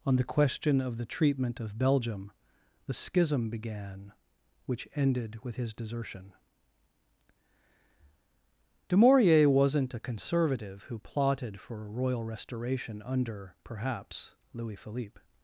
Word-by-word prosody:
On 135 -2 +4
the 130 - +3
question 145 0 +2
of 125 -3 -4
the 120 - -4
treatment 130 -3 0
of 110 -2 -7
Belgium, 115 -6 +1 0.6
the - - -3
schism 150 -10 +1
began 105 -3 -8 0.5
which 125 -1 -4
ended 125 -5 0
with 120 -4 -7
his 120 -3 -4
desertion. 110 -4 -8 2.6
Dumouriez 190 - +8
wasn't 140 -1 +3
a 120 - -5
conservative 120 - -2
who 115 - -8
plotted 135 -5 -1
for 110 0 -10
a 105 - -11
royal 125 +1 -1
restoration 115 0 -5
under, 115 -7 -4
perhaps, 115 -1 -6 0.2
Louis 115 -3 -7
Philippe. 110 +1 -9
120 Hz, 115 wpm, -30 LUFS, 110-135 Hz, 2.6 s, Dumouriez